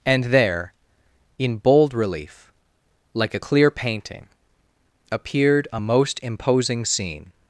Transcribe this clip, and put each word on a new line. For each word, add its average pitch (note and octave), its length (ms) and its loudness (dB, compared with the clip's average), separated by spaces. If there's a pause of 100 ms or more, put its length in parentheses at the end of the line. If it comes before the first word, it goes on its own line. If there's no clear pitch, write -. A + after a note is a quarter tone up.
And C3 200 2
there G2+ 480 2 (640)
in B2 200 -2
bold C#3 360 4
relief, F#2+ 580 -6 (640)
like A2 200 -2
a G2+ 60 -6
clear C#3+ 340 2
painting, - 540 -8 (840)
appeared C#3+ 600 0
a A2+ 80 -6
most A#2+ 460 0
imposing A#2+ 640 -2
scene. F2 460 -8 (180)